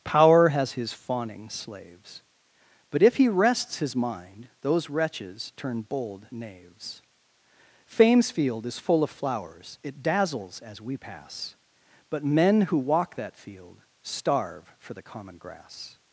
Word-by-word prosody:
Power 160 +2 +8
has 135 -3 -1
his 120 -4 -6
fawning 110 -4 -7
slaves, 95 -7 -13 0.7
But 145 - -2
if 240 - +8
he 265 -3 +5
rests 235 +4 +1
his 145 -5 -4
mind, 115 -2 -6
Those 160 +2 -1
wretches 145 - -5
turn 125 -5 -7
bold 110 -4 -8
knaves. 95 -7 -14 0.8
Fame's 235 +1 +5
field 125 -8 -3
is 120 0 -7
full 165 +2 +2
of 150 - -2
flowers, 105 - -8
It 140 -1 -12
dazzles 135 - -2
as 105 -2 -16
we 130 +5 -8
pass, - - -12 0.5
But 150 -2 -6
men 175 +9 +4
who 180 -3 0
walk 150 +5 0
that - - -10
field 95 -3 -20 0.2
Starve - - -4
for - - -15
the - - -17
common 95 -5 -16
grass. - - -16
130 Hz, 140 wpm, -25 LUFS, 110-160 Hz, 0.8 s, Power